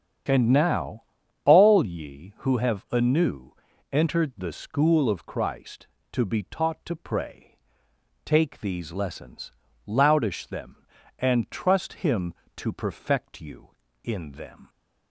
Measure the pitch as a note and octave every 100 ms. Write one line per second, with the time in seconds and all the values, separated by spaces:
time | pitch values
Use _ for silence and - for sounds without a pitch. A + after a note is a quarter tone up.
0 | _ _ - C3+ A#2 C3+ E3+ G#2 D2 A2+
1 | _ _ _ _ - E3 G#3+ G#3 A2 E2+
2 | D2 C#2 F#2 - C3+ B2 B2 G2+ _ B2
3 | A#2+ C#3+ E3 C#2 - _ _ _ _ C#3+
4 | E3 E3+ D#3 - F2+ - - - D#3+ D#3+
5 | B2+ G2 - A#2+ F#2+ B1 - - - _
6 | _ - G#2+ A2 G2 - D#3+ D#3+ - E3
7 | - G#2 B1 - - _ _ _ _ _
8 | _ _ - D#3 D#3+ - G2+ F2+ D#2+ F2+
9 | G2 - C#2 - - _ _ _ - A2+
10 | C#3+ D#3 A2+ - - E2+ B1 - _ _
11 | - _ C3 B2 G#2+ - - F#3+ - -
12 | E3+ A2 F2 - _ - A2+ - G#2 -
13 | - C#3 _ - D2+ A#1+ A1+ _ _ _
14 | A#2+ G2+ D2+ C#2 D2 - - _ _ _
15 | _